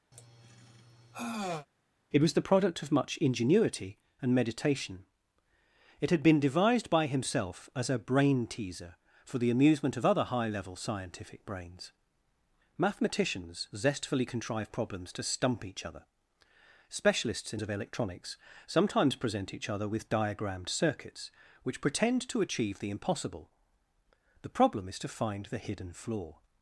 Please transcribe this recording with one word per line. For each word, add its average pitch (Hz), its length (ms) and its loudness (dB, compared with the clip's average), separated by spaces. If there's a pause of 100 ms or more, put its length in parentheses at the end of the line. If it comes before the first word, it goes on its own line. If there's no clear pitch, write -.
(2000)
It 143 100 6
was 165 120 2
the 165 80 4
product 190 400 2
of 147 100 -4
much 135 260 2
ingenuity 127 800 2 (220)
and 127 140 2
meditation. 117 680 0 (960)
It 147 100 0
had 170 120 4
been 156 180 10
devised 180 500 4
by 160 160 4
himself 117 680 -2
as 123 140 -2
a 131 100 0
brain 131 480 4
teaser 87 500 -10 (280)
for - 140 -6
the 120 120 4
amusement 139 460 4
of 117 80 -2
other 175 200 4
high 113 260 -2
level 95 260 -6
scientific - 680 -10
brains. 90 460 -12 (840)
Mathematicians 147 1000 -2
zestfully 131 520 0
contrive 110 460 -4
problems 95 420 -6
to 120 100 -8
stump - 400 -2
each 95 220 -10
other. 78 180 -12 (840)
Specialists - 640 -2
in 107 80 -4
of 104 80 -4
electronics 101 680 -6 (280)
sometimes 180 480 4
present 101 400 -4
each - 160 -10
other 104 180 -2
with 107 220 -4
diagrammed 104 600 -2
circuits - 600 -2 (320)
which - 200 -4
pretend 233 480 0
to 226 120 -2
achieve 110 380 -2
the 104 100 -4
impossible. 101 640 -6 (880)
The - 80 -12
problem 117 380 2
is 92 120 -10
to 147 80 -8
find 104 380 -4
the 120 140 -8
hidden 92 340 -8
flaw. 92 460 -8 (220)